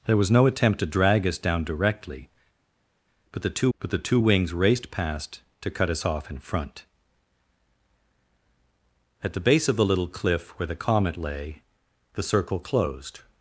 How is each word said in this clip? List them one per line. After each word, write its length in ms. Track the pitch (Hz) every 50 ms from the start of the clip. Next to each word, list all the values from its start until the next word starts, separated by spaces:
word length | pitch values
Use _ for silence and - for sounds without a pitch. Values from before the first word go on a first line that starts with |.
| _
There 120 | - 113
was 140 | 101 101 95
no 160 | 113 123 131
attempt 320 | 135 131 - 127 110 101 -
to 60 | 98
drag 420 | 78 - 95 95 98 104 110 90
us 100 | 92 85
down 260 | - - 90 85 85 80
directly, 680 | 80 78 76 95 104 104 - - 87 65 67 69 _ _ _ _ _ _ _ _ _ _ _ _ _ _ _ _ _ _ _ _ _
but 120 | - 95
the 140 | 92 95 -
two 140 | - - 131 -
but 120 | _ - -
the 140 | - 85 -
two 140 | - 123 123
wings 340 | 113 110 101 95 90 80
raced 380 | 82 85 92 101 123 120 - -
past 500 | - - 87 78 76 78 - - - - _ _ _ _
to 100 | - 92
cut 200 | - - 95 85
us 140 | 82 - -
off 240 | 85 78 78 - -
in 100 | 71 69
front. 460 | - - - 85 71 67 _ - - _ _ _ _ _ _ _ _ _ _ _ _ _ _ _ _ _ _ _ _ _ _ _ _ _ _ _ _ _ _ _ _ _ _ _ _ _ _ _ _ _ _ _ _ _ _ _
At 100 | - 98
the 80 | - 98
base 280 | 87 120 143 160 - -
of 80 | 117
the 80 | 104 107
little 240 | 95 95 92 90 87
cliff 420 | - - - 92 87 82 - - - -
where 80 | 87
the 80 | 80 92
Comet 420 | - - - 113 107 98 87 -
lay, 460 | 87 82 73 73 71 73 76 78 - _ _ _ _ _ _ _ _ _ _ _
the 80 | -
circle 360 | 95 - - 101 90 - 98 87
closed. 600 | - - - 123 90 71 67 67 69 - - - - _ _ _